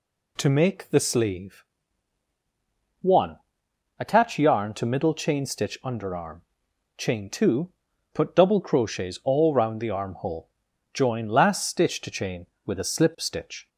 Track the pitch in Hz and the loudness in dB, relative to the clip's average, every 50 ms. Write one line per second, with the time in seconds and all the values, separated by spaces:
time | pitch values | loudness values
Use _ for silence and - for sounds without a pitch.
0 | _ _ _ _ _ _ _ - - 147 135 143 165 196 196 - - _ - 143 | _ _ _ _ _ _ _ 0 0 2 4 4 4 2 0 -4 -8 _ 0 0
1 | - - - 123 113 104 92 87 95 95 - - _ _ _ _ _ _ _ _ | 2 2 0 0 0 0 -2 -6 -10 -16 -18 -20 _ _ _ _ _ _ _ _
2 | _ _ _ _ _ _ _ _ _ _ _ _ _ _ _ _ _ _ _ _ | _ _ _ _ _ _ _ _ _ _ _ _ _ _ _ _ _ _ _ _
3 | - 180 190 156 95 85 78 - _ _ _ _ _ _ _ _ _ _ _ _ | 2 4 4 4 4 0 -8 -16 _ _ _ _ _ _ _ _ _ _ _ _
4 | 135 - - 220 233 - - - 147 151 131 104 101 107 104 - 123 117 123 139 | -6 4 4 4 4 4 0 2 4 4 4 4 0 -4 -4 -4 -2 -2 0 2
5 | 160 160 151 - - - 147 143 139 - - - 104 98 - - - 131 123 107 | 0 0 0 0 -2 -2 -2 -2 -4 -6 -4 -4 -4 -6 -6 -8 -8 -8 -6 -6
6 | 101 95 90 87 82 80 78 85 _ _ _ _ _ _ _ _ _ _ _ - | -6 -6 -6 -6 -8 -12 -14 -16 _ _ _ _ _ _ _ _ _ _ _ -6
7 | - - 123 107 101 95 - - 226 185 113 131 175 - _ _ _ _ _ _ | -2 -2 -2 -2 -4 -10 -2 2 2 4 4 2 -2 -4 _ _ _ _ _ _
8 | _ _ _ - 123 - _ - 180 190 214 190 - - - 135 113 101 - - | _ _ _ -2 -2 2 _ 4 6 6 4 0 0 0 0 0 2 0 -4 -8
9 | 95 90 92 - _ 131 135 143 160 160 143 123 113 110 110 110 117 113 95 95 | -8 -8 -8 -6 _ 0 2 4 4 4 4 2 2 2 -2 -6 -4 -4 -4 -4
10 | 98 95 90 - - 95 82 80 - _ _ _ _ _ _ _ _ _ _ - | -4 -6 -8 -8 -8 -8 -8 -8 -12 _ _ _ _ _ _ _ _ _ _ 0
11 | 139 123 110 117 113 104 110 135 165 202 185 - - - - - 175 - - - | 0 0 0 -2 -4 0 2 4 4 4 2 -2 -6 -6 -2 0 0 0 -2 -8
12 | - - - - 107 95 90 87 85 _ _ _ _ - 98 90 104 - - - | -10 -10 -8 -8 -6 -6 -8 -10 -14 _ _ _ _ -8 -6 -6 -6 -6 0 2
13 | 160 160 160 - - - - 80 - _ - - - _ _ | 2 2 2 -4 -10 -8 -8 -8 -10 _ -16 -18 -18 _ _